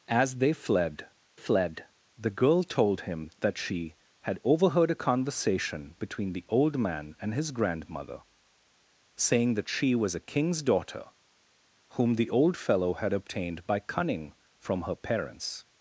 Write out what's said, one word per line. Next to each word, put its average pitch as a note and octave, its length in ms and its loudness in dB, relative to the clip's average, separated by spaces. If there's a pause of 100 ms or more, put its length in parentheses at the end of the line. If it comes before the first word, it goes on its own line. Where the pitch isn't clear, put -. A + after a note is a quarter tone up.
As B2+ 300 2
they C3 160 2
fled E2+ 540 0 (280)
fled, F2+ 500 -2 (320)
the A2 140 -2
girl D3+ 320 4
told G2+ 400 2
him D#2+ 280 -6 (100)
that G#2 160 0
she E2+ 380 -4 (260)
had - 240 -4
overheard D#3+ 460 4
a - 140 -4
conversation G2 920 0
between G2+ 340 -4
the F#2 160 -6
old C#3 300 2
man D2+ 420 -4
and G#2+ 140 -4
his D#3 160 -4
grandmother, E2 680 -4 (960)
saying A#2+ 400 2
that G#2 140 -2
she C3 260 2
was G2+ 200 2
a E2 120 -6
king's D#3 360 -2
daughter, - 420 0 (880)
whom A#2+ 240 2
the A2 160 0
old D3 260 4
fellow F2+ 380 2
had G2+ 180 -2
obtained F2+ 540 -4
by G#2 120 0
cunning F#2+ 560 -4 (240)
from F#2 240 -2
her F2 120 -4
parents. - 720 -6 (140)